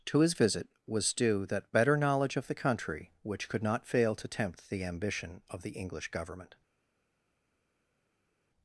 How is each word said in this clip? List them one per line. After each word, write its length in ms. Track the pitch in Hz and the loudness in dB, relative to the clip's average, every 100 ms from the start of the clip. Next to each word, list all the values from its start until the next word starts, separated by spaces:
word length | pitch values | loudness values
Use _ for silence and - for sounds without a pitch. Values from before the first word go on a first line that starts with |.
To 140 | - 147 | 2 4
his 140 | 165 | 4
visit 340 | 170 110 90 - _ - | 6 4 4 -6 _ -4
was 260 | 110 - | 0 0
due 320 | - 120 101 95 | 2 2 2 -2
that 260 | 101 - | -6 2
better 260 | 113 123 147 | 4 4 4
knowledge 400 | 143 139 135 143 | 4 2 0 -2
of 100 | - | -4
the 80 | |
country 580 | 151 143 113 - 78 87 _ | -2 0 0 -2 -8 -10 _
which 260 | 110 98 - | -8 -6 -4
could 140 | 113 | -2
not 240 | 107 120 - | 0 -2 0
fail 280 | 127 113 107 | 2 2 0
to 120 | - | -6
tempt 420 | - 101 85 - | -4 -4 -6 -8
the 140 | 98 | -6
ambition 580 | 92 87 101 - 87 92 _ | -6 -4 -4 -4 -8 -14 _
of 120 | 92 | -10
the 100 | 107 | -10
English 380 | - 92 80 - | -8 -8 -8 -8
Government. 460 | 87 82 92 87 - _ _ _ _ _ _ _ _ _ _ _ _ _ _ _ _ _ _ _ _ | -8 -8 -12 -16 -20 _ _ _ _ _ _ _ _ _ _ _ _ _ _ _ _ _ _ _ _